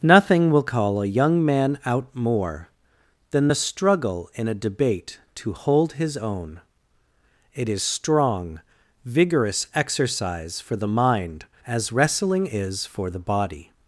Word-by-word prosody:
Nothing 180 -1 +8
will 150 -2 +5
call 105 -5 -1
a - - -1
young 145 +11 +3
man 140 -1 +2
out 125 +1 -1
more 95 -10 -2 0.6
than 145 0 +3
the 150 - +4
struggle 145 - 0
in 115 -1 -4
a 110 - -2
debate 105 - -2 0.2
to - - -6
hold 150 +2 +2
his 155 -1 -3
own. 90 - -7 0.9
It 125 - -5
is 105 -3 -2
strong, 110 - 0 0.4
vigorous 125 - +2
exercise 105 - -2
for 115 - -6
the 105 0 -4
mind 105 -8 0 0.2
as 115 -2 -2
wrestling 185 - +2
is 100 - -4
for 95 -3 -7
the 95 - -9
body. 95 -4 -4
120 Hz, 140 wpm, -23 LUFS, 100-145 Hz, 0.9 s, Nothing